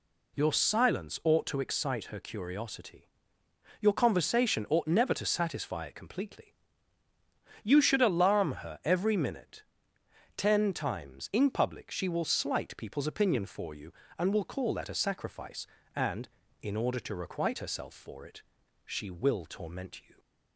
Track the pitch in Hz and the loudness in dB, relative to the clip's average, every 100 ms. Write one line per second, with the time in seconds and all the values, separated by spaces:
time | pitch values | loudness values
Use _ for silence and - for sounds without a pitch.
0 | _ _ _ - 151 - - 214 247 120 | _ _ _ 0 2 2 2 4 4 2
1 | 78 - 160 160 - 139 135 - 143 123 | -4 -2 4 4 2 -4 -2 -2 -2 -2
2 | - 104 - 107 90 92 117 - - - | -4 -10 -8 -8 -4 -4 -6 -10 -14 -18
3 | _ _ _ _ _ _ - - 208 202 | _ _ _ _ _ _ -20 2 2 6
4 | 233 180 - 240 254 - 104 165 160 175 | 4 4 2 2 2 0 2 2 4 2
5 | 247 - 101 - 170 104 - 85 78 - | 4 0 0 0 -2 -4 -6 -6 -6 -10
6 | 82 - - - - _ _ _ _ _ | -10 -8 -8 -10 -20 _ _ _ _ _
7 | _ _ _ _ _ - 208 294 - 269 | _ _ _ _ _ -10 6 6 6 4
8 | 240 170 185 208 180 107 85 76 143 175 | 4 6 6 6 2 0 -8 -4 0 2
9 | 214 208 120 71 - - _ _ _ _ | 4 2 0 -2 -14 -20 _ _ _ _
10 | _ _ _ - 202 214 208 - 143 95 | _ _ _ -2 2 4 2 0 -2 -2
11 | 71 67 - 226 277 - 110 - - - | -6 -12 -2 2 4 4 0 0 -8 -4
12 | 185 170 165 - 277 247 95 - 107 - | -2 -2 0 -2 0 -2 -2 -8 -6 -4
13 | 143 - 202 131 98 - 82 76 76 - | -4 0 2 2 -2 -6 -8 -10 -14 -18
14 | - - 180 208 190 - 240 95 - 95 | -20 -2 0 0 -2 -2 -2 -2 -4 -2
15 | 202 185 - - - - - - _ - | -2 -4 -8 -10 -12 -12 -14 -20 _ -4
16 | 123 90 127 _ _ _ 107 104 123 120 | -2 -2 -10 _ _ _ -4 -2 -2 -2
17 | - 92 85 - 185 247 98 - 65 - | -6 -6 -6 -4 -4 -4 -8 -8 -8 -14
18 | - 69 71 - _ _ _ _ - - | -14 -14 -14 -18 _ _ _ _ -10 -8
19 | 101 87 131 107 82 - 85 90 95 - | -8 -2 0 0 -6 -12 -10 -8 -10 -14
20 | _ - _ _ _ | _ -20 _ _ _